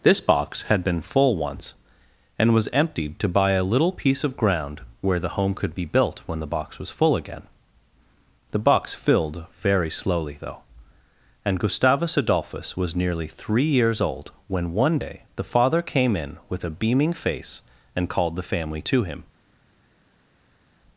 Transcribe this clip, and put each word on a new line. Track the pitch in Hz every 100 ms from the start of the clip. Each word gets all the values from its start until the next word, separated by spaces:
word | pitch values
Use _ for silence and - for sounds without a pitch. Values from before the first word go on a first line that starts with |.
This | 165 196
box | - 73 73 -
had | - 98
been | 90 85
full | - 135 139 92
once, | 73 71 - - _ _ _ _ _ -
and | 117
was | 113 107
emptied | 135 160 - 76 80
to | 98
buy | 92 98
a | 95
little | 95 120 170
piece | - 135 135
of | 143 -
ground | 107 85 71 76 - -
where | 98 90
the | 85
home | - 98
could | 98 95
be | 87
built | 82 131 98 -
when | - 80
the | 78
box | 80 76 -
was | 95
full | - 160
again. | 101 71 - - _ _ _ _ _ _ _ _ _ _
The | 107
box | 120 120 -
filled | - - 113 78 82 82 _
very | 98 98 82
slowly, | - 95 87 78 73
though; | 76 69 _ - - _ _ _ _ _
and | 101 92
Gustavus | 104 - 131 143 165 -
Adolphus | 113 90 - 80 - -
was | 90
nearly | 87 90 85 82
three | - - 107 156
years | 135 113 113
old | 85 69 - - _
when | 95 87
one | 87 143 165
day | - - _ -
the | -
father | 120 127 165
came | 175 143 127 95
in | 71 73 -
with | 90 85
a | 80
beaming | 110 127 156
face | 170 - 71 - - _ _ _ -
and | 90
called | - 87 82
the | -
family | 87 78 78
to | - 131
him. | 90 76 - _ _ _ _ _ _ _ _ _ _ _ _ _ _ _ _